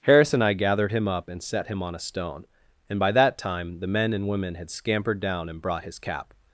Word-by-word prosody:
Harris 145 +2 +8
and 115 - +5
I 105 -1 +5
gathered 100 +1 +2
him 110 -2 +1
up 90 -2 -3
and 90 -1 -10
set 90 - -3
him 100 -4 -4
on 90 -1 -6
a 85 - -10
stone, 85 -2 -7 0.4
and 100 - -3
by 100 0 +3
that 130 +3 +6
time 90 -3 -5
the 90 - -5
men 110 +3 +1
and 100 0 -2
women 95 -3 -2
had 85 -1 -12
scampered 105 +1 -1
down 90 -4 -3
and 80 0 -11
brought - - -3
his - - -11
cap. - - -7
100 Hz, 250 wpm, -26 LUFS, 90-105 Hz, 0.4 s, Harris